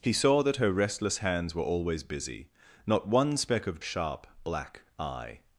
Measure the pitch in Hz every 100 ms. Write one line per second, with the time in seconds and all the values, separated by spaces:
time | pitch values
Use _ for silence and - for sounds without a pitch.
0 | 123 107 139 143 139 - 107 95 101 -
1 | 104 - 98 87 85 82 65 87 85 80
2 | 69 71 65 55 - _ - - - 107
3 | 98 120 143 147 - 113 98 82 - 92
4 | 80 64 - - 85 78 67 - _ -
5 | 73 64 58 57 _